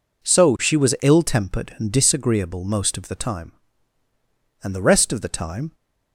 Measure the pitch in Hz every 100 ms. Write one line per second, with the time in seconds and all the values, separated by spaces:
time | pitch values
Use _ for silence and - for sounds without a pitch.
0 | _ _ - - 170 110 - 156 135 -
1 | 135 160 160 123 95 113 - - 110 127
2 | - 147 127 110 87 90 92 107 92 -
3 | - 95 - 95 85 _ _ _ _ _
4 | _ _ _ _ _ _ 101 95 110 190
5 | - 127 92 - 82 95 160 _ _ _
6 | _